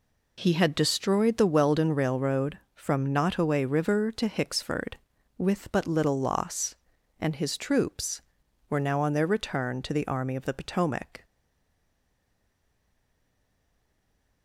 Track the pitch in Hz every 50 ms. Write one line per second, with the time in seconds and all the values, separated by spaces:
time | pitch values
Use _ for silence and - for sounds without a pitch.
0 | _ _ _ _ _ _ _ - - 180 165 156 185 156 151 - 151 - - -
1 | - 196 196 202 220 233 226 226 220 180 151 156 143 147 151 156 160 160 151 143
2 | 135 127 131 127 135 135 135 135 135 147 160 - _ _ _ - - - 147 139
3 | 135 139 139 143 147 175 - - 170 156 151 143 135 127 143 156 165 - 208 208
4 | 214 220 - - 233 214 - - 156 - - - - - - - - - - -
5 | _ _ _ _ _ _ _ - 180 185 202 - - - - 202 165 165 160 160
6 | 151 147 139 135 131 - - - - 170 - - - - - _ _ _ _ _
7 | _ _ _ _ - 156 160 - 175 135 - - - - 285 262 - - _ -
8 | - - - - _ _ _ _ _ _ _ _ _ _ 147 143 139 139 139 143
9 | 147 151 147 147 156 170 208 220 - - - 139 127 123 123 131 - - 147 147
10 | - - 139 131 131 131 131 131 - - 135 - - - - 185 180 156 123 -
11 | - _ _ - _ _ _ _ _ _ _ _ _ _ _ _ _ _ _ _
12 | _ _ _ _ _ _ _ _ _ _ _ _ _ _ _ _ _ _ _ _
13 | _ _ _ _ _ _ _ _ _ _ _ _ _ _ _ _ _ _ _ _
14 | _ _ _ _ _ _ _ _